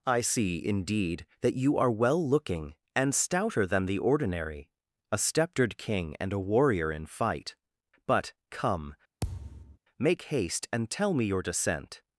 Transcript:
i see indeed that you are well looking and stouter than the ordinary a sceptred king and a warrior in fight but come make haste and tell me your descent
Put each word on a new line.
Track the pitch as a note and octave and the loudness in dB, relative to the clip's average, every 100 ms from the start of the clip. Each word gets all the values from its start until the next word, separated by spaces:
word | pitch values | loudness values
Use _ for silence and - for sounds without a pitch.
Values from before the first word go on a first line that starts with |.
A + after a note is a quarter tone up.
i | - A#2+ | 2 0
see | A#2 - G2 E2 | 2 0 0 0
indeed | - G2+ F#2 G#2+ F2 E2 - _ | 0 -2 0 -2 0 -4 -8 _
that | - | -2
you | C3 C3+ D#3 | 2 0 4
are | B2+ | 2
well | G#2+ A#2+ E3 D3 | 4 2 2 2
looking | D3 - E2+ D2+ - _ | 0 0 -4 -4 -14 _
and | B2 C#3 | 0 2
stouter | C3+ - F3+ A3 B2 F#2 | 2 0 0 0 0 2
than | F#2+ | 2
the | F#2 G2 | 2 2
ordinary | G2 D3 A2+ F2 D#2 D2 - _ _ _ _ | 2 2 0 -2 -4 -8 -16 _ _ _ _
a | G#2 | -2
sceptred | - - E3 - A#2+ - | 0 0 0 2 0 0
king | - G2+ E2 - | -2 -2 -2 -4
and | F#2+ | -4
a | G2+ | -2
warrior | F#2+ A2 C#3+ F#2+ D#2 | 2 4 4 2 0
in | D#2 | -4
fight | D#2 - A2+ D#2 - - _ _ _ _ - | -8 -2 -2 -2 -8 -16 _ _ _ _ 0
but | A2+ - _ _ | 0 0 _ _
come | - B2+ F2 C#2+ - _ _ - - - - - - _ _ | -4 -2 -2 -4 -14 _ _ -6 -4 -12 -16 -20 -20 _ _
make | C3+ F3 - | 0 0 -2
haste | C#3+ F2 - - | -2 -2 -4 -4
and | A#2 A2+ | -4 -4
tell | - G#3 | 0 0
me | D#3 G#2+ | 2 2
your | F#2+ | 0
descent | F2 - - D#2 - - _ | 0 -2 0 -2 -6 -18 _